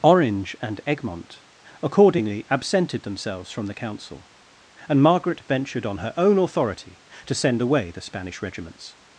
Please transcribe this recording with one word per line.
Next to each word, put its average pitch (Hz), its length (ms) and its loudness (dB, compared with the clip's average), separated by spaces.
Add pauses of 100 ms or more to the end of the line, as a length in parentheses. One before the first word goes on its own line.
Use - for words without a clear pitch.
Orange 131 580 4
and 110 260 -8
Egmont 113 560 -6 (400)
accordingly 147 680 4
absented 139 540 0
themselves 95 480 -8
from 107 160 -6
the 101 60 -8
Council, - 560 -12 (600)
and 143 120 4
Margaret 170 460 4
ventured 131 380 -4
on 101 140 -4
her 107 180 -8
own 196 200 4
authority 156 640 -2 (240)
to 139 80 -4
send 123 260 0
away 120 320 0
the 90 100 -14
Spanish 92 400 -10
regiments. - 540 -12 (220)